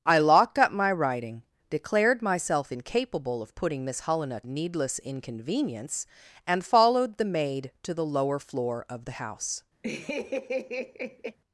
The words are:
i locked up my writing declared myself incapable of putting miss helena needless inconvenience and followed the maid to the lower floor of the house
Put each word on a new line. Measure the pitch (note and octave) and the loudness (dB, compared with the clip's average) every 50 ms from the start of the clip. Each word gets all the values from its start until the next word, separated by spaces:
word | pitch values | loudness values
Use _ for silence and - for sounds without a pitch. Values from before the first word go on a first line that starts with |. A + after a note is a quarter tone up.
| _ | _
i | D#3+ E3 | 6 6
locked | D#3 D3+ D3+ D#3 F3+ A#3 - _ | 6 8 10 10 8 8 6 _
up | C#4 B3 - | 4 4 4
my | - G3+ G3+ G3 | 4 0 0 0
writing | F#3+ E3+ D3+ C3 B2+ B2 A#2 A2+ A2+ A2+ _ _ _ _ _ _ | 2 2 0 0 0 -4 -6 -10 -12 -14 _ _ _ _ _ _
declared | - - - - - G#3 G#3+ A#3 C4 A#3 A#3 | -6 -6 -4 0 2 4 4 4 2 2 0
myself | G3+ F3+ E3+ - - E3+ D3 C3+ - | 0 0 0 0 0 0 0 0 -4
incapable | C3+ B2 - - - A#3 C4 _ - D#3+ C3+ B2+ B2 A#2 | -10 -10 -10 -4 -2 -2 -2 _ -6 -6 -4 -4 -4 -4
of | A2 - _ | -6 -10 _
putting | - F3+ E3+ D3 C3+ C3 | -4 -4 -2 -2 -2 -4
miss | C3 B2+ - | -6 -6 -6
helena | - - D#3+ E3 D3+ C3+ B2 G#2 | -2 -2 -2 0 -2 -4 -6 -8
needless | - B2 C3+ D3 D#3+ F3 E3+ D#3+ C#3 C3 - - | -8 -8 -6 -4 -4 -4 -2 -2 -2 -2 -4 -8
inconvenience | _ C3 C3+ C3 - - A#2 A2+ A2+ C#3 G3+ C#4 D4 F#3 A#2+ G#2 A#2 D#3 - - - _ _ - - - - - _ | _ -8 -10 -10 -10 -10 -12 -10 -6 -4 -2 -2 -2 -4 -4 -8 -10 -10 -10 -10 -10 _ _ -20 -20 -20 -20 -12 _
and | - F3+ F#3+ F3+ | -2 -2 -2 0
followed | - - A3+ A3+ A#3 B3 B3 B3+ B3 G#3+ - | 4 6 6 8 6 6 2 0 -2 -2 -4
the | A3 | -2
maid | G3+ F3 D#3+ D3 C#3 C3+ C3+ - - _ _ - | -2 0 -2 -2 -2 -4 -6 -8 -10 _ _ -8
to | - E3 | -6 -4
the | E3 D#3+ | -4 -4
lower | D3+ C#3+ C#3 C#3 C#3 C#3 C#3+ | -2 0 0 0 0 -2 -4
floor | - - - C3 B2 A#2+ A#2+ A#2 - - | -6 -6 -4 -4 -2 -2 -4 -6 -8 -10
of | B2 A#2 A#2+ | -14 -12 -12
the | - B2 - | -12 -10 -10
house | B2+ A2 G2+ - - - - - _ _ _ _ - A3+ - - - - D4 C4+ - - C4+ C4 - - C4 C4 - - B3 B3+ - - _ - B3+ B3 - _ - A3+ - _ _ _ | -10 -10 -10 -10 -10 -10 -10 -10 _ _ _ _ -10 -8 -8 -8 -8 -8 -8 -8 -6 -6 -8 -8 -6 -6 -6 -6 -6 -6 -8 -8 -8 -10 _ -12 -12 -12 -12 _ -14 -14 -14 _ _ _